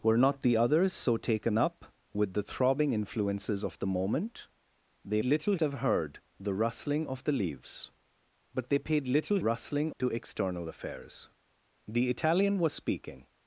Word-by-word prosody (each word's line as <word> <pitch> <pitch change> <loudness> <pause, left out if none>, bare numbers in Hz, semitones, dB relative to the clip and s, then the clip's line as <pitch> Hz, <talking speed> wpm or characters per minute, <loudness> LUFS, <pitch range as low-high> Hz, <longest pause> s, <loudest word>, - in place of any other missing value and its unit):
Were 110 0 +5
not 135 +2 +4
the 120 -2 +4
others 155 +11 +4
so 120 -3 +3
taken 110 -1 0
up - - 0 0.3
with 105 -2 0
the 105 - 0
throbbing 135 +7 +2
influences 100 -1 -1
of - - -4
the - - -3
moment 95 - -2 0.6
they 105 +2 +1
little 155 +10 +2
have 140 -3 -1
heard 80 - 0 0.2
the 100 0 -2
rustling 120 +8 0
of 130 0 -6
the 150 - +2
leaves. 90 - -3 0.6
But 130 -1 -3
they 140 - +3
paid 150 -3 -1
little 155 +10 +2
rustling 145 +5 0
to 125 0 +1
external 90 -6 -2
affairs. - - -9 0.6
The 120 +3 +1
Italian 180 +9 +3
was 160 -3 +4
speaking. 65 0 -2
120 Hz, 155 wpm, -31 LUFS, 105-150 Hz, 0.6 s, Were